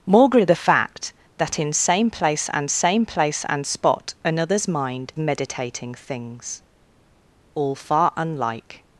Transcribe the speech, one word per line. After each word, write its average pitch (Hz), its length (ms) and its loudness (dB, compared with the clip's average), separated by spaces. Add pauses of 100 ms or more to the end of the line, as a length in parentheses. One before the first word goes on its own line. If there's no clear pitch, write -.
Maugre 233 400 6
the 170 100 6
fact - 580 0 (240)
that 156 220 -4
in 151 140 -2
same 202 360 2
place 151 400 2
and 143 200 -4
same 202 360 2
place 151 400 -2
and 143 200 -4
spot - 500 -2 (100)
Another's 165 420 0
mind 131 500 -4
meditating 135 800 -4
things 120 680 -12 (920)
All 139 200 -2
far 156 420 0
unlike. 131 680 -6 (140)